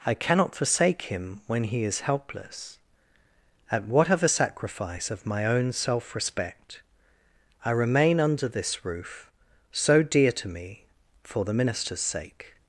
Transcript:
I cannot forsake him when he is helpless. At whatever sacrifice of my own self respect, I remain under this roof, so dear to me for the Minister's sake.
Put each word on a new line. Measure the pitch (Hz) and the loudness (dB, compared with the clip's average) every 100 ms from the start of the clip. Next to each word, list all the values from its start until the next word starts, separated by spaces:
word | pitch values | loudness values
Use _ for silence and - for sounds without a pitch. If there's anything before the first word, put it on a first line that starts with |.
I | - | -2
cannot | 113 - 175 180 | -2 2 4 2
forsake | - 143 - 175 175 | 0 -2 2 2 2
him | - 92 92 101 | -6 -6 -6 -12
when | - 117 | -4 -2
he | 113 120 | 0 -2
is | 107 - | -2 -2
helpless. | - 139 - - 95 - - - _ _ _ _ _ _ _ _ _ | -2 -2 -4 -14 -14 -16 -16 -20 _ _ _ _ _ _ _ _ _
At | 113 101 | -4 2
whatever | 135 160 180 165 | 2 4 4 2
sacrifice | - 123 - 107 - 90 87 - | 2 0 -2 -10 -6 -8 -6 -8
of | 95 107 | -6 -4
my | 104 | 0
own | 107 123 127 | 2 2 0
self | 123 - 120 - - | -2 -2 -2 -4 -8
respect, | - - 87 - - - _ _ _ _ _ _ _ _ | -6 -4 -6 -8 -20 -20 _ _ _ _ _ _ _ _
I | 117 | 0
remain | 117 120 135 160 165 | 2 4 4 6 4
under | 151 147 127 | 2 2 -2
this | 107 - - 92 | -4 -6 -6 -6
roof, | 85 - - - _ _ _ _ | -8 -10 -16 -20 _ _ _ _
so | - - 151 | -4 4 4
dear | 156 147 135 | 6 4 4
to | - 101 | 2 -8
me | 87 90 104 _ _ _ _ | -10 -12 -18 _ _ _ _
for | - 113 | -6 -4
the | 98 | 0
Minister's | 110 127 110 - 90 | 0 0 -2 -6 -6
sake. | - - 78 _ - _ | -6 -6 -10 _ -20 _